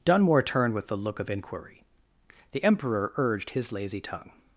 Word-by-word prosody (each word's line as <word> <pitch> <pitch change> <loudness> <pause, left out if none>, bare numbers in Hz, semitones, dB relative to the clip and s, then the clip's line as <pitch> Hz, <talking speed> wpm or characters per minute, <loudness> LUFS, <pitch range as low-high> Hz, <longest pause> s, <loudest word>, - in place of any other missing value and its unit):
Dunmore 175 -5 +6
turned 125 -2 +1
with 100 -1 -6
a - - 0
look 105 +1 -5
of - - -5
inquiry. 100 -2 -8 0.7
The 135 - -4
Emperor 125 - +2
urged 115 -9 0
his 125 -2 -4
lazy 100 -1 -5
tongue. - - -10
115 Hz, 170 wpm, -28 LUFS, 100-135 Hz, 0.7 s, Dunmore